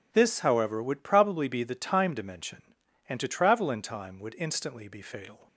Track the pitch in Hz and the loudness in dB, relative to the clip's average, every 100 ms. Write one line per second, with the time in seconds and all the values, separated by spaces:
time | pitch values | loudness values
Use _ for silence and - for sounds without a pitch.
0 | _ 220 233 - 156 117 110 110 123 139 | _ 4 4 2 2 4 2 -2 -4 -6
1 | - 202 208 165 139 123 120 127 - 190 | 4 6 6 2 -4 -2 -4 -6 0 2
2 | 190 123 98 90 - - _ _ _ _ | 2 -2 -10 -12 -14 -14 _ _ _ _
3 | _ 127 131 - 185 233 165 113 - 110 | _ -6 -6 2 4 4 0 -4 -6 -10
4 | 95 92 107 - 160 - 156 120 104 101 | -12 -12 -12 -8 -6 -6 -8 -12 -16 -16
5 | - 110 92 - _ | -14 -14 -14 -20 _